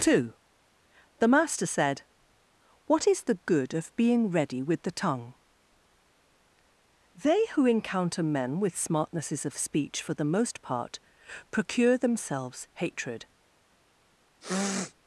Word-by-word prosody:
Two, 130 - +4 0.9
The 230 - +5
Master 295 - +5
said, 145 -4 0 0.8
'What 315 +4 +3
is 395 -3 +4
the 240 - +2
good 135 +1 +1
of 160 0 -5
being 235 -2 +4
ready 140 -7 -1
with 160 +4 -1
the 185 -3 -5
tongue? 125 -3 -3 1.8
They 345 +10 +3
who 290 - +2
encounter 185 -7 +1
men 145 0 -1
with 195 -4 -1
smartnesses 155 -1 -2
of 150 - -6
speech 150 -3 -2
for 160 - -5
the 155 - -4
most 200 +11 0
part - - -6 0.5
procure 240 +3 +3
themselves 145 - -3
hatred. 125 - -6
170 Hz, 115 wpm, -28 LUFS, 145-240 Hz, 1.8 s, The